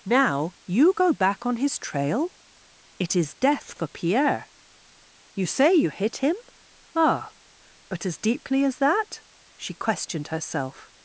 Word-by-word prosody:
"Now 185 - +2
you 270 - +5
go 365 -2 +4
back 200 +1 0
on 245 0 0
his 280 +4 0
trail? 210 - -2 0.6
It 180 -1 -1
is 170 -5 0
death 285 +2 0
for 165 - -4
Pierre?" 210 - 0 0.8
"You 190 -2 -1
say 290 - +4
you 320 - +4
hit 210 +4 -3
him?" 290 +6 +1 0.6
"Ah, 325 -1 +2 0.5
but 190 0 -6
as 175 - -3
deeply 270 +5 0
as 270 -2 0
that?" 410 +10 +1 0.3
she - - -8
questioned 155 -3 -3
herself. 140 -4 -5
235 Hz, 140 wpm, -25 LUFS, 175-285 Hz, 0.8 s, you